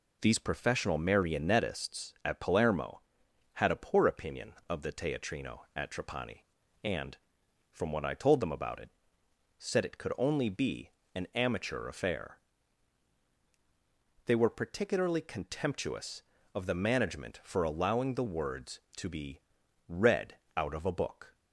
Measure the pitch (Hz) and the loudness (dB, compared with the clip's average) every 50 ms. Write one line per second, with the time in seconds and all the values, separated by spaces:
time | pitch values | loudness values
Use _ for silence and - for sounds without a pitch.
0 | _ _ _ _ - 107 110 - _ - - - - 120 123 - - 101 80 78 | _ _ _ _ 4 4 4 4 _ -2 -4 0 2 0 2 2 2 0 0 2
1 | 82 92 101 101 92 82 78 71 76 82 107 113 - 55 - - - - - - | 4 4 4 4 4 4 0 0 2 4 4 4 2 0 -4 -8 -10 -8 -8 -10
2 | - - - _ _ 76 73 _ - - 87 101 117 117 101 78 62 50 - - | -12 -12 -16 _ _ -4 -4 _ 0 4 4 6 6 6 4 2 -2 -4 -10 -16
3 | _ _ _ _ _ _ _ _ _ _ _ - 107 92 190 - - - - 202 | _ _ _ _ _ _ _ _ _ _ _ 2 2 2 2 0 -2 2 4 6
4 | 160 - - - - 82 67 64 107 110 - - _ - 87 80 73 78 - - | 6 6 4 2 -8 -8 -8 -8 -10 -12 -16 -20 _ -6 -6 -4 -4 -6 -6 -2
5 | - 80 65 - - - 82 73 67 64 57 - - _ _ 71 73 - - - | -4 -4 -4 -4 -6 -8 -8 -8 -8 -10 -12 -12 -18 _ _ -6 -6 -6 -6 -10
6 | 78 - - 67 60 57 53 - _ _ _ _ _ _ _ _ - 110 95 80 | -8 -6 -8 -8 -8 -10 -12 -18 _ _ _ _ _ _ _ _ -4 -4 -2 -2
7 | 67 71 - _ _ _ _ _ _ _ _ _ _ _ _ - 90 78 76 76 | -4 -8 -12 _ _ _ _ _ _ _ _ _ _ _ _ -4 -4 -2 -2 -2
8 | 71 69 71 - - 135 156 131 95 82 71 69 - 58 58 - - - _ _ | -2 -2 -4 2 6 6 6 6 4 -2 -2 -4 -4 -6 -6 -8 -12 -18 _ _
9 | _ _ _ _ _ _ _ _ _ _ _ _ - - - 113 104 - - - | _ _ _ _ _ _ _ _ _ _ _ _ -12 0 0 0 0 0 -10 -8
10 | - - - - 123 143 156 143 127 107 92 - 135 113 69 58 - - _ _ | -6 -6 -2 0 2 2 2 2 0 0 0 0 0 0 -2 -4 -10 -16 _ _
11 | _ _ _ 92 92 - - 117 123 127 113 95 - - 69 62 57 64 - - | _ _ _ -8 -8 -4 -2 0 0 0 0 -2 -4 -6 -6 -6 -6 -8 -6 -2
12 | - 92 80 57 - - - _ _ _ _ _ _ _ _ _ _ _ _ _ | -2 -2 0 -2 -6 -12 -16 _ _ _ _ _ _ _ _ _ _ _ _ _
13 | _ _ _ _ _ _ _ _ _ _ _ _ _ _ _ _ _ _ _ _ | _ _ _ _ _ _ _ _ _ _ _ _ _ _ _ _ _ _ _ _
14 | _ _ _ - _ - 120 113 117 110 - - 120 - - - 208 - 208 185 | _ _ _ -10 _ 2 4 4 4 2 2 -2 -8 -6 -4 -8 -4 -2 0 0
15 | 185 175 165 160 156 - - 98 90 _ - - - 147 139 - - 78 58 52 | 2 2 0 -2 -2 -4 -8 -8 -8 _ -6 -2 -2 -2 -2 -2 -6 -6 -6 -6
16 | - - - - _ _ _ _ _ _ _ 101 92 95 90 87 98 110 123 127 | -8 -10 -12 -14 _ _ _ _ _ _ _ -6 -2 -2 0 0 2 2 4 2
17 | 113 87 82 78 62 58 - - - - - 98 82 80 76 80 90 98 113 120 | 2 0 -2 -8 -10 -12 -14 -16 -18 -4 0 0 0 2 2 2 2 2 2 2
18 | 131 135 127 131 127 110 87 80 76 67 65 65 64 - - - _ _ - - | 0 0 -2 -2 -2 -2 -2 -2 -2 -2 -4 -8 -10 -14 -16 -18 _ _ -12 -8
19 | - 92 80 78 73 69 69 - _ _ _ _ _ _ _ _ _ - 85 90 | -8 -6 -6 -6 -8 -8 -10 -14 _ _ _ _ _ _ _ _ _ -10 -2 4
20 | 104 120 104 - 50 - - _ _ _ _ 80 80 76 71 78 82 95 85 - | 6 6 6 4 -2 -8 -14 _ _ _ _ -2 -2 -2 -4 -2 -2 -2 0 0
21 | 85 - - _ - - _ _ _ _ | -2 -2 -4 _ -20 -20 _ _ _ _